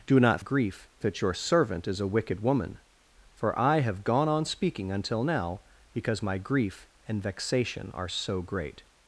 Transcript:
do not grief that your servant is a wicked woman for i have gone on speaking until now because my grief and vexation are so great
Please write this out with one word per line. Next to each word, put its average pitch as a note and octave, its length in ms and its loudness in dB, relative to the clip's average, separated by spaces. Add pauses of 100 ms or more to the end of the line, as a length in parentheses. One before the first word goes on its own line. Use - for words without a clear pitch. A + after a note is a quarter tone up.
do C3+ 140 8
not A#2+ 220 6
grief A#2+ 500 -2 (120)
that - 220 -2
your F#2+ 120 2
servant G#2+ 540 2
is G2 120 -4
a G2+ 80 0
wicked G2+ 320 0
woman A#2 400 0 (540)
for - 240 0
i D3 220 4
have G#2 240 -2
gone C3+ 240 2
on D3+ 180 0
speaking G#2+ 460 -4
until A2 320 -2
now G#2+ 380 -2 (300)
because A2+ 300 -2
my G2 160 -2
grief A2 500 -2 (200)
and G#2+ 140 -2
vexation G#2 720 -4
are F2+ 140 -6
so F#2+ 340 -4
great F2 400 -6 (240)